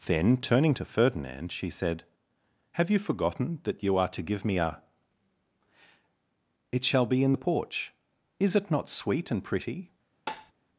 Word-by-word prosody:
Then, 95 +9 +4
turning 130 +4 +4
to - - -5
Ferdinand, 85 - 0
she - - -4
said, 85 -1 -3 0.7
'Have 170 +2 +1
you 210 - +5
forgotten 170 -5 -2
that - - -4
you 95 -1 +2
are 95 -1 +3
to - - -6
give 100 -1 -4
me 100 -4 +1
a? 80 -2 -1 1.9
It 125 0 -1
shall 125 -1 +5
be 130 +2 +3
in 135 - +5
the 135 - +4
porch. - - -2 0.5
Is 200 0 +3
it 205 0 0
not 150 -3 0
sweet - - -1
and - - 0
pretty? 180 +1 -5
125 Hz, 155 wpm, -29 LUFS, 90-155 Hz, 1.9 s, you